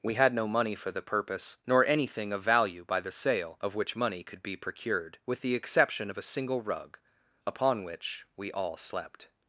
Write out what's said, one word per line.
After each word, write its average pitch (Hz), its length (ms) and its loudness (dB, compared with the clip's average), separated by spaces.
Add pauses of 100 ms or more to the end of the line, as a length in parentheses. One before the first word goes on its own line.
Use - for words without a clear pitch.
We 113 120 0
had 127 180 6
no 113 140 0
money 110 260 2
for 95 160 -6
the 92 140 -6
purpose, - 540 -4 (100)
nor 127 180 6
anything 117 480 0
of 98 80 -4
value 104 440 4
by 92 160 0
the 92 100 -6
sale 90 500 0
of 101 140 -2
which 104 200 0
money 107 280 -2
could - 180 -14
be 95 140 -6
procured, 90 720 -4
with 123 140 -2
the 123 140 2
exception 120 540 2
of 98 80 -6
a 101 60 -6
single 131 400 -2
rug, 80 360 -4 (480)
upon 120 380 0
which - 400 -10 (120)
we 98 140 -6
all 87 280 -4
slept. - 520 -8 (180)